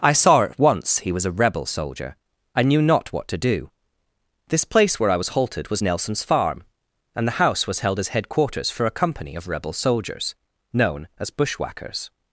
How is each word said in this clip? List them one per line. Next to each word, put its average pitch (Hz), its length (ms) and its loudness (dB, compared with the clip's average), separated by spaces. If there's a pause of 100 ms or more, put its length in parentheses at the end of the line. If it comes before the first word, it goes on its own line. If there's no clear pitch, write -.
I 147 100 4
saw 147 280 6
at - 160 -2
once 127 420 2
he 92 120 -2
was 90 140 -2
a 95 60 0
rebel 87 360 0
soldier. 67 500 -6 (380)
I 123 80 4
knew 143 180 4
not 151 320 2
what - 140 -6
to 92 100 -4
do. 95 320 -2 (760)
This - 180 -2
place - 340 2
where 107 120 2
I 90 60 2
was - 120 -4
halted 120 400 -2
was 107 140 -2
Nelson's 98 420 -2
farm, 90 400 0 (520)
and 117 120 -2
the 120 160 0
house 135 240 0
was 98 120 -4
held 95 200 0
as 95 100 -4
headquarters - 600 -2
for - 140 -2
a 110 60 0
company 85 440 -4
of 85 140 -8
rebel 80 240 -4
soldiers, - 640 -2 (380)
known 82 360 0 (100)
as 101 120 -6
bushwhackers. - 800 -6 (220)